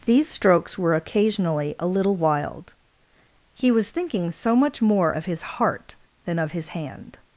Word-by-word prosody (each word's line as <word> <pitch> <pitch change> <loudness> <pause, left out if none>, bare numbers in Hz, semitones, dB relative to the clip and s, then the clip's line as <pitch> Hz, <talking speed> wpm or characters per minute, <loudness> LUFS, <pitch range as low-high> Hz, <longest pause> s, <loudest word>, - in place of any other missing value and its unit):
These 255 +6 +4
strokes 185 - +2
were 165 -3 +2
occasionally 165 -4 0
a 170 - -3
little 195 +2 +1
wild; 155 -4 -2 0.8
he 255 - +1
was 225 -3 +3
thinking 230 - -3
so 230 +7 0
much 280 +1 +2
more 200 -7 +3
of 155 +1 -4
his 170 -3 -4
heart - - -3 0.3
than 170 -1 -3
of 160 -2 -2
his 165 -3 -5
hand. 165 -6 -10
180 Hz, 165 wpm, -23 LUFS, 160-220 Hz, 0.8 s, These